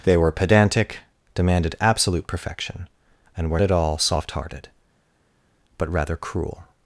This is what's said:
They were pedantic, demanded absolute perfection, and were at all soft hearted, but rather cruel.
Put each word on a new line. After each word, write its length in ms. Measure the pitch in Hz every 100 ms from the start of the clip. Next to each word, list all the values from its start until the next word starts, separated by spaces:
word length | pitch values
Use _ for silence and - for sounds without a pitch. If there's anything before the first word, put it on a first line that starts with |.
They 140 | - 87
were 140 | 82
pedantic, 680 | - 92 107 104 113 107 - _ _ _
demanded 400 | - 90 90 82 -
absolute 480 | 107 110 - 87 -
perfection, 600 | - - 87 - - 87 _ _ _ _ -
and 140 | 82
were 100 | 82
at 100 | 98
all 260 | 90 80 76
soft 340 | - 80 -
hearted, 380 | - - - - _ _ _ _ _ _ _ _ _ _ -
but 100 | 85
rather 280 | 87 73 82
cruel. 480 | - 90 78 - - _